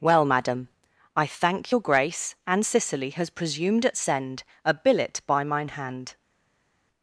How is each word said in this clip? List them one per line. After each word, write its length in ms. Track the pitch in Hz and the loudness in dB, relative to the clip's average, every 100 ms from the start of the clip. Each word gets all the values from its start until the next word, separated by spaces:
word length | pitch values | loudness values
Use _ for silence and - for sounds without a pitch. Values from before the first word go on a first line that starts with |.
"Well, 240 | 160 165 | 6 4
madam, 440 | 143 127 127 123 127 _ _ _ _ | 6 2 2 -4 -8 _ _ _ _
I 120 | - 147 | -2 -2
thank 440 | - 175 185 - | 0 0 0 -2
your 120 | 247 | -2
Grace, 560 | 185 135 147 - - - - | 4 2 2 -4 -10 -10 -2
and 180 | 185 | -2
Cicely 480 | 214 233 - 143 131 | 2 0 0 -6 -6
has 200 | 170 170 | -4 -6
presumed 560 | - 165 143 180 226 233 | -4 -6 -2 0 2 0
at 100 | - | -2
send 480 | - 139 131 131 - _ | -2 -2 -4 -12 -16 _
a 100 | 156 | -2
billet 460 | 156 262 214 - - | 2 2 2 0 -6
by 200 | - 143 | -2 0
mine 240 | 147 147 147 | 0 -4 -4
hand." 480 | 147 131 127 127 - _ _ _ _ _ _ _ _ | -8 -10 -10 -14 -20 _ _ _ _ _ _ _ _